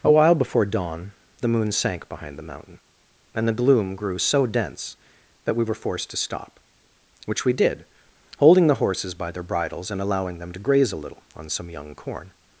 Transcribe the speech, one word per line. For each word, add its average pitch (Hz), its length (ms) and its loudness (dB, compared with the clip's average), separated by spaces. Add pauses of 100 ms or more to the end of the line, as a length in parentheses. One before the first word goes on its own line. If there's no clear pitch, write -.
A 156 80 6
while 156 220 6
before 127 320 2
dawn 92 480 -4 (280)
the 123 60 -2
moon 113 240 0
sank 95 380 -4
behind 76 300 -12
the 78 120 -12
Mountain, 87 280 -16 (560)
and 113 120 0
the 113 60 2
gloom 113 420 4
grew 95 220 -4
so 135 300 0
dense 101 500 -6 (480)
that 110 100 -2
we 117 80 0
were 107 120 -2
forced - 340 -6
to - 80 -10
stop, - 420 -8 (680)
which - 180 -4
we 127 80 2
did, 135 320 0 (540)
holding 175 260 8
the 135 160 4
horses 95 320 -2
by 85 180 -6
their 87 120 -6
bridles 87 480 -4
and 98 100 -4
allowing 95 380 -2
them 85 140 -10
to 92 60 -10
graze 135 320 2
a 90 60 -6
little 71 240 -10 (140)
on 80 140 -12
some 85 200 -8
young 76 240 -12
corn. 98 400 -12 (260)